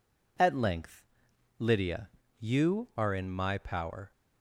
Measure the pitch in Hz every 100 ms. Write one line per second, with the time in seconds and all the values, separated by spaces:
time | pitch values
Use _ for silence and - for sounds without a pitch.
0 | _ _ _ - 180 139 110 85 - -
1 | _ _ _ _ _ _ 117 107 92 82
2 | 95 - _ _ 110 131 160 202 247 -
3 | 107 95 92 92 95 98 - 90 85 101
4 | 98 _ _ _